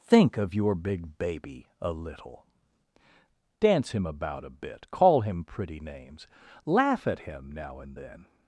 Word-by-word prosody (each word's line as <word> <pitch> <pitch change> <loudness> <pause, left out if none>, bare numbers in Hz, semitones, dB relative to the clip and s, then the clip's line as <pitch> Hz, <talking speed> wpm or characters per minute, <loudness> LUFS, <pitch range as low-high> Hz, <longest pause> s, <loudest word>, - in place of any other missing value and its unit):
Think 230 - +7
of 100 -3 -3
your 105 0 +1
big 85 -3 -6
baby 75 -7 -8
a 85 - -4
little. 80 -6 -13 1.1
Dance 205 - +4
him 100 -4 -2
about 75 -3 -7
a - - -14
bit; 65 - -15
call 180 -7 +6
him 100 -6 -5
pretty 80 0 -10
names; 75 -1 -16 0.4
laugh 260 - +2
at - - -1
him 70 +1 -14
now 75 -4 -12
and 70 0 -17
then. - - -17
85 Hz, 155 wpm, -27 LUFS, 75-105 Hz, 1.1 s, Think